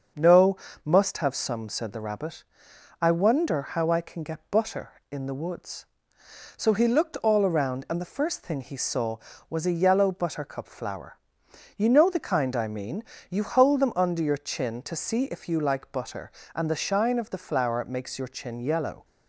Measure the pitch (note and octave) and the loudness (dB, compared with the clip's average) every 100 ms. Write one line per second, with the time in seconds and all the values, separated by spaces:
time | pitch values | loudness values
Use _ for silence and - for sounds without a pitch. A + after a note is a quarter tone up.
0 | _ - E3 F3+ F#3+ F#3+ - - D3+ F3+ | _ 2 8 8 8 2 -12 -12 2 2
1 | G3 - C#3+ - - A2+ A2 - A2 A2+ | 2 -2 -2 -2 -6 -6 -6 -6 -6 -6
2 | G#2+ G#2 D#3+ - _ _ - - - _ | -6 -6 -8 -10 _ _ -20 -20 -20 _
3 | E3+ E3+ G3+ C#4 E4+ D#3 C#3 F3 E3 E3+ | 0 4 4 2 2 -2 -2 -2 0 0
4 | - E3+ D#3+ D#3 _ G#3 G#3+ C3+ - - | -2 -10 -10 -10 _ -2 0 -10 -10 -20
5 | _ C#3+ C3+ C3+ E3+ F3 - - - _ | _ -8 -6 -6 -6 -8 -12 -18 -18 _
6 | _ _ - - - - A3+ G3+ A#3 B3 | _ _ -20 -20 -20 -2 0 4 4 4
7 | F4+ - A3 G#3+ G3 D#3+ C3+ B2+ - F3 | 0 -2 2 4 4 2 0 -2 -4 -6
8 | F3 - D#4+ - - C#3 B2+ C3+ - C3 | -6 -4 -4 -4 -6 -6 -6 -8 -4 -2
9 | A2+ A2 - - _ D#3+ E3+ E3+ F#3 F#3+ | -2 -4 -12 -20 _ -4 -2 2 4 6
10 | G3 F#3 E3+ - C#3+ - - - A2 G2 | 4 0 -6 -4 -8 -10 -12 -8 -6 -6
11 | C#2+ - _ _ _ - - - A3 C4 | -12 -20 _ _ _ -20 -20 -2 4 6
12 | F4+ D#4+ - F3 C3 B2 A2 G#2+ G2+ F3+ | 6 2 -2 0 0 0 -2 -4 -6 -8
13 | - - - F#3 G#3 - C4+ C#4+ C4 - | -10 -20 -6 -4 0 4 4 4 0 0
14 | F3+ E3+ D3+ C#3+ - - B2 A#2 - D#3+ | 0 0 -2 -2 -4 -4 -4 -4 -8 -8
15 | - A3+ C4+ - - E3 D3 C3+ - C3 | -4 -2 -2 -6 -4 -2 0 -2 -4 -8
16 | A#2+ - - - - - D#3+ D#3 - G3+ | -6 -12 -14 -18 -12 -6 -2 -2 -2 0
17 | A#3 B3 G#3+ F#3 - C#3+ B2 A#2+ A2+ B2+ | 0 -2 -4 -10 -2 0 0 -2 -4 -6
18 | B2+ - C3 - B2+ A#2+ B2 E3 B2 - | -6 -8 -8 -8 -10 -6 -2 -2 -4 -8
19 | _ _ | _ _